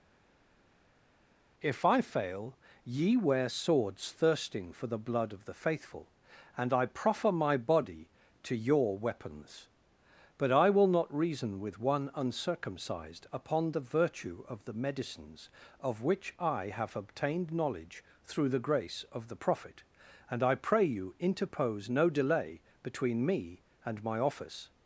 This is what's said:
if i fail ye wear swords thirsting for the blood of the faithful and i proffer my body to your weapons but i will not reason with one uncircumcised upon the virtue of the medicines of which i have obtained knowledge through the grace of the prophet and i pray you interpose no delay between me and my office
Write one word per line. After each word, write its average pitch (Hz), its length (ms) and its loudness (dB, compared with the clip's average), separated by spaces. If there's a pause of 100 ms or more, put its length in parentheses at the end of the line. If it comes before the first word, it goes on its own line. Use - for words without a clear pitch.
(1600)
if 151 260 2
i 233 160 6
fail 104 560 -4 (260)
ye 156 320 2
wear 131 320 2
swords 113 640 0
thirsting 123 600 0
for - 120 -8
the 113 140 -4
blood 113 340 -2
of 98 120 -16
the - 100 -12
faithful - 580 -6 (420)
and 123 160 0
i 127 140 4
proffer - 460 2
my 151 260 2
body 113 540 0 (320)
to - 120 -4
your 113 440 4
weapons 82 680 -8 (680)
but 135 140 2
i 156 180 8
will 202 180 6
not 175 240 2
reason 139 480 -2
with 101 200 -6
one 139 340 0
uncircumcised 104 1200 -6
upon 160 380 -2
the 151 100 -2
virtue 127 680 -2
of 110 180 -10
the 113 100 -10
medicines 117 760 -6 (320)
of 113 220 -4
which 185 340 -2
i 135 300 -2
have 104 280 -4
obtained 151 560 -4
knowledge 123 540 -4 (180)
through 143 280 0
the 123 160 0
grace 139 380 -2
of 113 240 -10
the 113 80 -12
prophet - 460 -4 (460)
and 120 140 0
i 127 100 6
pray 208 320 4
you 95 340 -4
interpose 127 680 -2
no 147 220 4
delay 135 500 0 (220)
between 123 420 0
me 107 380 -2 (200)
and 107 200 -6
my 110 160 -2
office - 500 -4 (160)